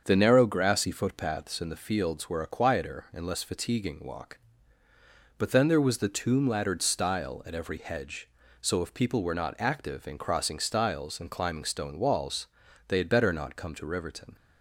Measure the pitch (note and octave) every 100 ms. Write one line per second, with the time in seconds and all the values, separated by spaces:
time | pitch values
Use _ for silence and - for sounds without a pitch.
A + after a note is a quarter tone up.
0 | - F#2+ G#2+ B2+ A#2 F#2 F#2+ G#2 F#2+ -
1 | F#2 - E2+ D2+ - - E2+ D#2 - G#2+
2 | F2 D#2 - E2+ D#2+ - B2 A2+ C#2 C#2
3 | - - E2+ F2 - F#2+ - A#2 F#2+ D2
4 | C2 A1 - - _ _ _ _ _ _
5 | - - _ _ G#2 B2+ D3+ D#3+ C3+ A#2+
6 | G#2 - A#2 C3 C#3 G#2+ G2+ F2+ - -
7 | F2+ F#2 C#2 B1+ D#2+ E2 E2 D2+ - D#2+
8 | C#2+ - - _ - _ - F#2+ F2 -
9 | B2 B2 E2+ E2+ D#2+ - A2+ D3 - C2+
10 | - D2 - E2 - D#2 - A2 A2 D2
11 | D2 - F2 - F2 D#2 D2 - D2 D2
12 | B2+ G2 C#2 - - _ - - - F#2+
13 | F2 A#2 A2 D#2+ C#2 - F2 D2 D2+ F2
14 | E2 - - - _ _